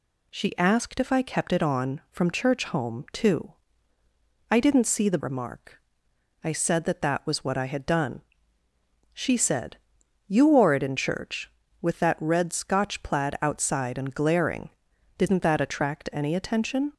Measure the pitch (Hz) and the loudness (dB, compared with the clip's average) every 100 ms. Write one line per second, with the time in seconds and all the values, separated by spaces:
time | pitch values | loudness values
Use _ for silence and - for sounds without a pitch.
0 | _ _ _ - 202 - 180 233 - - | _ _ _ -6 -4 2 2 2 -2 -6
1 | 254 262 262 - - 175 156 127 131 139 | 0 0 0 -4 0 0 0 0 -2 -6
2 | _ - 175 - 254 254 - 156 120 113 | _ -2 -2 2 0 0 -2 -4 -4 -6
3 | - - 220 156 - _ _ _ _ _ | -12 0 2 2 -4 _ _ _ _ _
4 | _ _ _ _ _ 226 285 277 220 - | _ _ _ _ _ 2 4 4 2 0
5 | 208 175 127 131 123 - - - _ _ | 0 0 -4 -6 -8 -12 -20 -20 _ _
6 | _ _ _ _ 165 156 - 165 165 175 | _ _ _ _ -6 -2 0 0 0 -2
7 | 151 135 - 151 139 131 131 139 135 165 | -2 -2 -4 -4 -2 -4 -4 -6 0 0
8 | 131 - _ _ _ _ _ _ _ _ | 0 -6 _ _ _ _ _ _ _ _
9 | _ - - 247 - 135 73 - _ _ | _ -8 -2 0 2 0 -4 -16 _ _
10 | _ _ _ 196 302 285 190 139 135 135 | _ _ _ 4 8 8 6 4 0 -2
11 | - - - - - _ _ _ 170 - | -4 -4 -8 -12 -12 _ _ _ -4 0
12 | 170 - 156 170 175 - - 196 202 - | 0 0 0 0 0 -4 -2 0 0 -6
13 | - 151 143 - 151 - - 143 123 131 | -4 -2 -2 -2 -2 -2 -2 -2 -2 -4
14 | 135 131 147 175 143 58 - _ _ _ | -6 0 2 2 0 -4 -12 _ _ _
15 | _ - 185 185 175 156 135 - 143 151 | _ -2 0 2 2 0 -2 -2 -4 -4
16 | - 147 147 175 - 226 220 262 294 | -8 -4 -2 -2 -2 -2 -2 -2 -4